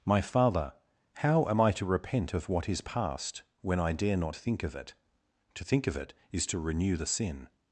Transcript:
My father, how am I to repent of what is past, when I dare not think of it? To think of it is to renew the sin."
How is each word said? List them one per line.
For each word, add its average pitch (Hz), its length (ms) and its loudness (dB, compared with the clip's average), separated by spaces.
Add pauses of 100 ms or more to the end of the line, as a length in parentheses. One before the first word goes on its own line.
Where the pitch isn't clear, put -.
My 101 160 4
father, 92 520 2 (420)
how 156 320 2
am 107 140 2
I 110 120 6
to 101 120 -4
repent 92 480 0
of 85 160 -2
what 87 180 0
is 92 140 -2
past, - 640 -6 (180)
when 92 180 0
I 82 140 2
dare 101 240 0
not 80 180 -2
think 113 300 -4
of 76 120 -6
it? - 180 -14 (600)
To - 80 -12
think 135 240 0
of 73 100 -2
it 69 160 -8 (180)
is 87 160 -2
to 92 120 -2
renew 82 360 2
the 82 120 -2
sin." 73 420 -4 (240)